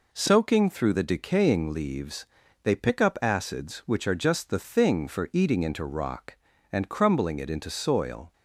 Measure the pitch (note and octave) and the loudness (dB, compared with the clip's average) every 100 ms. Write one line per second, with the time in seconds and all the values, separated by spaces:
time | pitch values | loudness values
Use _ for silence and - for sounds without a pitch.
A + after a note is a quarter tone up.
0 | _ - - G3+ A3 A3 G3+ - G#2+ F#2+ | _ -8 4 4 6 4 2 2 2 2
1 | F#2+ F2 - F#3 F#3+ F#2 D#2 D#2 D2 C2+ | 0 -2 0 2 4 4 0 -4 -6 -6
2 | C#2+ - - _ _ _ A2 G2+ - B3 | -8 -12 -16 _ _ _ -2 0 0 2
3 | G#3 - A#2 G2 - C2 D2+ - - G#2+ | 0 2 0 0 -4 -10 -10 -12 -4 -2
4 | - F2+ D#3 E3 - G2 - - A3+ F2+ | 0 0 0 0 -4 -6 -2 2 2 2
5 | C#2+ - F2 F3 F#3 G2+ D#2+ D2 D2 D2+ | -2 -6 -4 0 0 2 0 -4 -6 -4
6 | C#2 B1+ - - _ _ _ G2 - - | -6 -8 -14 -20 _ _ _ -6 -4 0
7 | G#3+ D#3+ E2+ D2 C#2 D#2 - - - A#2+ | 2 2 0 -4 -4 -6 -6 -6 -2 0
8 | C2 A#1 D#2 _ | -2 -8 -16 _